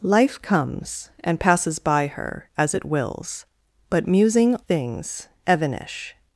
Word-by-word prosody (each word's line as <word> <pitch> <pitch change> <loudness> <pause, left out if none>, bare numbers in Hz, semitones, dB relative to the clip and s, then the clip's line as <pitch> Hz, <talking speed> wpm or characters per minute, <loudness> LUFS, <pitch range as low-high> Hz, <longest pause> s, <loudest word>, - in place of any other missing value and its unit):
Life 220 +7 +4
comes, - - -2
and 170 -2 0
passes 175 -3 +3
by 150 -3 +1
her, 145 - -10
as 150 -1 +2
it - - -2
wills; 145 -6 -4 0.5
But - - +1
musing 225 +5 +5
things 130 -10 -4 0.2
evanish. 155 -8 -1
170 Hz, 125 wpm, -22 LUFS, 150-200 Hz, 0.5 s, musing